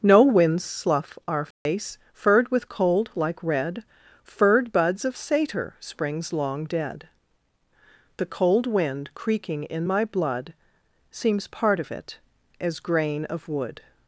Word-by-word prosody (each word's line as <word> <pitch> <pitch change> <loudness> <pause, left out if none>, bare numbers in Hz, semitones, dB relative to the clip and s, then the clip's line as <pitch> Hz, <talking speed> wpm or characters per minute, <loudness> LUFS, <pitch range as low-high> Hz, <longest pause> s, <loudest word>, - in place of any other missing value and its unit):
No 200 +3 +11
winds 175 -9 +5
slough 150 -7 -1
Our 150 -3 -1
face, 160 +6 -5 0.2
furred 215 +4 +5
with 250 -1 0
cold 190 +3 +1
like 165 0 -2
red 165 - -2 0.4
Furred 225 +4 +4
buds 180 +3 +2
of 260 -1 -2
satyr 310 +11 -1
springs 155 +1 -5
long 145 -2 -3
dead. 155 -3 -5 1.1
The - - -1
cold 190 +7 +2
wind 150 - -1
creaking 185 -9 -3
in 165 +2 -4
my 195 +4 +1
blood 160 - -3 0.6
Seems 210 -4 -1
part 205 -4 +1
of 160 - -6
it, - - -10 0.4
as 170 -2 -3
grain 155 -3 -1
of 165 +1 -8
wood. 140 -6 -5
175 Hz, 135 wpm, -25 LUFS, 155-210 Hz, 1.1 s, No